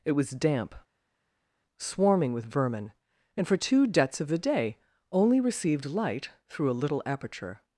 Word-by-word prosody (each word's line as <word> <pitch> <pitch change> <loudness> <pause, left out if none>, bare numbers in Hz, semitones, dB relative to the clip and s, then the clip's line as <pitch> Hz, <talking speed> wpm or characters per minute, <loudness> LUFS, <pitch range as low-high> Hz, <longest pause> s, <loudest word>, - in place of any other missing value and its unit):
It 155 - +1
was 145 -1 0
damp, 130 -3 -1 1.0
swarming 190 -9 +2
with 115 -1 -5
vermin, 115 -4 -3 0.4
and 190 -4 -2
for 195 - +3
two 265 +8 +4
debts 165 - +2
of 155 - -4
the 165 +1 0
day 115 - -1 0.3
only 225 +8 +5
received 185 - 0
light 150 - -3 0.2
through 140 -5 -1
a 120 0 -3
little 145 -1 -1
aperture. 140 0 -8
150 Hz, 155 wpm, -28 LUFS, 130-195 Hz, 1.0 s, only